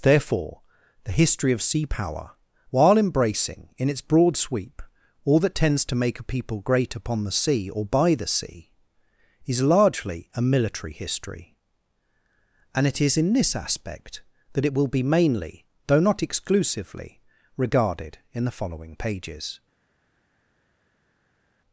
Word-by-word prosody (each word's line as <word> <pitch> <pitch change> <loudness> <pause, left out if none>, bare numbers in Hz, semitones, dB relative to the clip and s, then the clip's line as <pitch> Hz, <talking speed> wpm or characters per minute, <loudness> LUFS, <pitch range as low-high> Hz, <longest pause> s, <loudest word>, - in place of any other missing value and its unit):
Therefore 140 +1 +1 0.4
the - - -9
history 150 -4 +4
of 120 -5 -1
sea 155 +8 +5
power, 95 - -9 0.4
while 185 +11 +6
embracing 135 - 0
in 130 +2 -2
its 140 -3 -1
broad 165 +1 +3
sweep 115 -8 -2 0.4
all 145 +3 +4
that 195 -2 -1
tends 145 -3 +2
to 130 - -6
make 120 0 -2
a 120 - -17
people 115 -4 -7
great 125 +3 -1
upon 115 -2 -6
the 100 - -7
sea 115 - +3
or 105 +1 -6
by 155 +10 +2
the - - -9
sea, 85 -1 -1 0.7
is 130 0 0
largely 165 - +2
a 120 - -5
military 120 - -1
history; - - -5 1.2
and 135 +2 +2
it 135 +1 -2
is 145 -1 +5
in 165 +7 +1
this 260 - +5
aspect - - -3 0.3
that 140 -1 -1
it 145 -2 -1
will 140 0 +1
be 130 0 -2
mainly, 140 - 0 0.2
though 145 +2 +4
not 200 -1 +1
exclusively, 190 +3 -1 0.4
regarded - - -2
in 120 - -6
the 125 -2 -4
following 80 -5 -11
pages. 90 -9 -8
130 Hz, 140 wpm, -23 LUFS, 110-155 Hz, 1.2 s, while